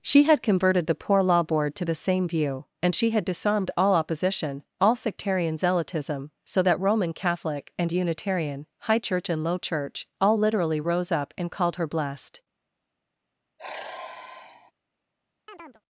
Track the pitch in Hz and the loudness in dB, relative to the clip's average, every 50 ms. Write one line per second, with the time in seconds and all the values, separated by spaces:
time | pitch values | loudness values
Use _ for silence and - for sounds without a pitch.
0 | - - - 285 294 285 311 - - 226 196 175 - 185 185 180 165 - - _ | 0 6 6 6 8 8 4 4 4 2 2 4 4 4 4 2 2 0 -2 _
1 | - - 196 196 190 185 175 175 165 - 160 156 147 147 - - 175 165 160 - | 0 2 2 4 4 4 4 2 2 2 0 0 0 0 -2 -2 -2 -2 -2 -2
2 | - - 185 185 185 165 175 160 151 143 135 131 - _ _ _ - 180 175 - | 0 0 0 0 0 0 0 0 0 -2 -2 -6 -10 _ _ _ -2 0 2 2
3 | 233 226 214 220 175 - 175 - - 208 214 208 190 - - - 190 202 196 165 | 2 2 2 0 0 0 -4 0 0 0 0 0 -2 -2 0 2 2 4 4 2
4 | 156 - 160 156 - 185 196 - 165 143 139 139 - _ _ _ - 208 247 240 | 2 0 -2 0 0 0 0 0 -2 -4 -6 -8 -10 _ _ _ 2 2 2 2
5 | - 220 - - - 196 190 185 170 160 160 156 - 180 185 175 160 - - 156 | -2 -6 -4 -4 -2 -2 0 0 0 0 0 0 0 2 2 0 -2 -2 -4 -4
6 | 143 - 147 135 135 147 _ _ _ - - 196 180 185 165 - 190 196 220 226 | -4 -2 -4 -6 -6 -10 _ _ _ -2 0 2 4 4 2 2 2 2 2 2
7 | 190 165 165 - - 180 175 - - 170 147 143 - - _ - 175 170 165 180 | 0 -2 -4 -2 -2 -2 -2 -2 -2 -4 -4 -4 -8 -8 _ -2 -2 0 0 0
8 | 180 170 160 - - 202 190 180 160 147 139 135 151 _ _ _ - - 220 233 | 0 0 -2 -2 -2 -2 -2 0 -2 -2 -4 -6 -10 _ _ _ -2 0 0 0
9 | - - 190 180 - - 170 156 156 165 180 185 - - 170 151 143 147 _ - | 2 0 -2 -2 0 -2 -2 -2 0 -2 -2 -2 -4 -4 -4 -4 -4 -6 _ -12
10 | - _ _ _ 190 208 220 214 208 214 214 202 175 160 160 151 151 170 170 180 | -12 _ _ _ 2 2 4 4 2 2 2 0 0 0 0 -2 0 0 0 0
11 | 180 - 185 147 143 _ - - 175 175 - - 185 175 165 - 170 147 - 160 | 0 0 -2 -2 -2 _ -6 -6 -6 -6 -2 0 -2 -2 0 -2 -6 -2 -2 -4
12 | 147 143 139 - - - - - _ _ _ _ _ _ _ _ _ _ _ _ | -4 -4 -6 -10 -12 -14 -14 -16 _ _ _ _ _ _ _ _ _ _ _ _
13 | _ _ _ _ _ _ _ _ _ _ _ _ - - - - - - - 101 | _ _ _ _ _ _ _ _ _ _ _ _ -16 -14 -12 -12 -12 -12 -12 -12
14 | 101 - - - - - - - - - - - _ _ _ _ _ _ _ _ | -14 -14 -14 -16 -18 -18 -20 -20 -20 -20 -20 -20 _ _ _ _ _ _ _ _
15 | _ _ _ _ _ _ _ _ _ - 427 - 330 294 226 214 _ _ | _ _ _ _ _ _ _ _ _ -20 -18 -18 -18 -20 -20 -20 _ _